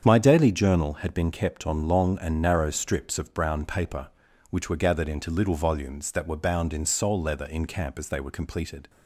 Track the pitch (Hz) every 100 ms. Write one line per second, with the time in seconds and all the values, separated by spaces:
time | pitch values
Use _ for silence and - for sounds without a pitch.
0 | 117 113 131 165 139 90 101 87 76 76
1 | 82 87 82 - 95 - 82 78 78 90
2 | 92 95 82 80 85 85 78 - - 95
3 | - - 73 - 80 76 76 - 85 69
4 | 69 _ _ _ _ 92 - 82 90 82
5 | 78 76 85 82 98 78 82 78 67 71
6 | - 95 80 76 90 87 82 76 78 -
7 | 104 104 78 71 71 80 80 - 76 64
8 | 76 71 69 - 80 - 82 71 - _